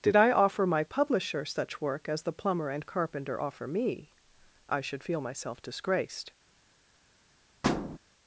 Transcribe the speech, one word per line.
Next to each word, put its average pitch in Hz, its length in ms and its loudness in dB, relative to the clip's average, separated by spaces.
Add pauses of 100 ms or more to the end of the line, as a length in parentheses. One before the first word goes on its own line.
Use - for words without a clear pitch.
Did 196 140 4
I 220 160 10
offer 196 340 4
my 160 180 2
publisher 196 600 0
such - 380 -4
work 147 260 -4
as 156 140 -2
the 165 100 -2
plumber 170 380 -2
and 147 160 -4
carpenter 139 580 -4
offer 139 260 -6
me, 170 460 -2 (540)
I 143 140 0
should 135 200 -8
feel 165 200 -4
myself 123 400 -10
disgraced. - 720 -4 (1900)